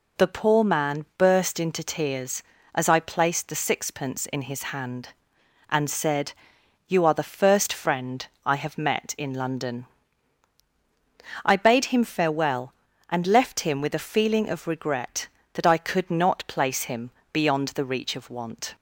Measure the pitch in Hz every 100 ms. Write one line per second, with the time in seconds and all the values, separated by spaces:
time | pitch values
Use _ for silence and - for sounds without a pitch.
0 | _ - 180 - 220 220 214 160 143 151
1 | 156 - 185 185 180 - 165 - 156 -
2 | 147 135 127 - _ _ _ - - 160
3 | - - 170 170 - 220 - - - -
4 | 135 - - 147 127 139 - 139 127 123
5 | 127 _ _ _ _ _ _ 147 147 -
6 | 160 147 143 - - _ _ _ _ 185
7 | 165 151 - - 196 202 - - 165 135
8 | 127 127 - _ - 139 151 - 151 120
9 | - - 139 131 131 131 127 120 123 _
10 | _ _ _ _ _ _ _ _ _ _
11 | _ _ - - - 196 220 254 - 247
12 | 226 - 165 156 156 127 131 _ _ _
13 | - 175 175 226 262 - 170 139 147 156
14 | - 220 214 220 214 170 - 160 156 131
15 | - - - _ _ - 175 165 - 185
16 | 175 165 180 - - - 135 127 - 117
17 | 120 _ _ 156 151 139 139 - 131 127
18 | - 135 - 120 117 110 - -